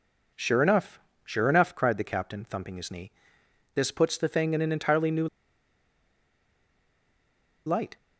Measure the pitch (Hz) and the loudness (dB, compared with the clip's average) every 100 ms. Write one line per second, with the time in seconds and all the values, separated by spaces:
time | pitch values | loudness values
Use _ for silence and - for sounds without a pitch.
0 | _ _ _ - - 120 160 208 - - | _ _ _ -10 0 2 4 2 0 -20
1 | _ _ - 110 117 165 170 - 127 104 | _ _ -8 0 4 4 2 2 0 0
2 | 104 98 92 104 95 101 95 90 85 90 | -2 -4 -4 -10 -8 -8 -8 -10 -10 -12
3 | 95 _ _ _ _ _ _ - 131 - | -14 _ _ _ _ _ _ -4 -4 2
4 | 165 - 156 160 160 156 156 156 - 156 | 0 2 -2 0 0 0 0 -2 2 2
5 | 160 160 160 _ _ _ _ _ _ _ | 2 0 -4 _ _ _ _ _ _ _
6 | _ _ _ _ _ _ _ _ _ _ | _ _ _ _ _ _ _ _ _ _
7 | _ _ _ _ _ _ 156 190 - - | _ _ _ _ _ _ -4 -4 -4 -12
8 | _ | _